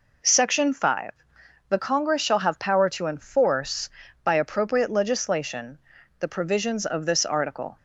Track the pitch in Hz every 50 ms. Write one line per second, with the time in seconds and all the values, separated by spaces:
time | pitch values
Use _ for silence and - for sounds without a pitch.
0 | _ _ _ _ - - - - 254 240 - 294 294 285 269 - - 147 123 -
1 | - - _ _ _ _ _ - - - _ _ _ _ 196 190 - - 262 285
2 | 302 302 311 285 - - 220 208 190 180 156 _ - 196 196 190 190 185 - -
3 | 180 156 151 147 - - - 277 254 185 139 131 143 - - - - - - -
4 | - - _ _ _ - 165 156 151 - - 202 214 208 254 247 240 - 214 202
5 | 202 214 247 - - - 185 156 147 - - 123 117 120 139 _ _ _ - -
6 | - _ _ _ - 156 - 190 175 160 202 208 202 233 226 220 - - - 156
7 | 156 165 170 - - - - 151 143 139 - - 135 - - _